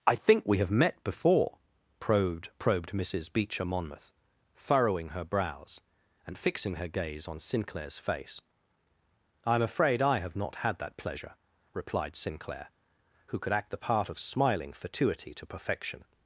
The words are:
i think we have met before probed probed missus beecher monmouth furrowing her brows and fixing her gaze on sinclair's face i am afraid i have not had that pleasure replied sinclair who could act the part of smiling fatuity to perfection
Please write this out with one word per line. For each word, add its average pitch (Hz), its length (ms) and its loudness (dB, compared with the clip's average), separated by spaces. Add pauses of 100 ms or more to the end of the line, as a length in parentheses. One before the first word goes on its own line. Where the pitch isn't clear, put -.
i 123 80 6
think 220 300 6
we 101 120 6
have 92 140 2
met 135 320 4
before 151 560 2 (400)
probed 92 580 2
probed 92 340 0
missus 90 380 -2
beecher 101 360 -2
monmouth 87 460 -6 (440)
furrowing 104 540 2
her 85 140 -6
brows 82 560 -4 (460)
and 82 140 -10
fixing - 380 0
her 90 100 -4
gaze 80 400 -4
on 80 100 -8
sinclair's 82 640 -4
face - 420 -6 (1040)
i 117 80 2
am 120 80 4
afraid 123 400 2
i 135 160 2
have 87 180 -4
not 98 300 -4
had 110 140 -2
that - 180 -8
pleasure - 380 -8 (400)
replied 82 400 -4
sinclair 76 560 -8 (560)
who - 100 -6
could 95 160 -2
act 104 160 -2
the 98 80 -6
part 107 320 0
of 82 80 -10
smiling 98 560 0
fatuity - 600 -2
to - 100 -12
perfection - 580 -8 (220)